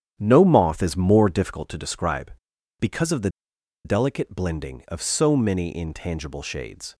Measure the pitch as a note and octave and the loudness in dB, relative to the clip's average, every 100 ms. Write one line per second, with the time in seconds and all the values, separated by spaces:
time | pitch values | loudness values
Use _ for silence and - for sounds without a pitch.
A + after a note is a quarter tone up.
0 | _ _ G#2+ C3+ F#3+ C3 E2+ D#2+ F2+ F2 | _ _ 4 6 8 6 4 0 -2 0
1 | F#2 G#2+ G#2+ G2 F#2 - C#2+ D#2+ C#2 - | 4 6 4 0 -4 -6 -12 -10 -10 -6
2 | E2+ C#2 C#2 - _ _ _ _ A2+ - | -4 -4 -10 -20 _ _ _ _ -6 -2
3 | E3 D#3 G2 - _ _ _ _ - G2+ | -2 -2 -4 -8 _ _ _ _ -2 0
4 | C3+ - - F#2 F2+ D#2+ C#2+ B1+ - E2+ | 0 -2 -8 -4 -4 -4 -8 -14 -12 -10
5 | - - D3+ D3 G#2+ F#2 F2 - E2 D2+ | -6 0 2 2 2 0 -4 -6 -8 -8
6 | F2+ E2 D#2 C#2 - D2+ A#1 G1+ - | -8 -8 -8 -12 -10 -10 -12 -14 -18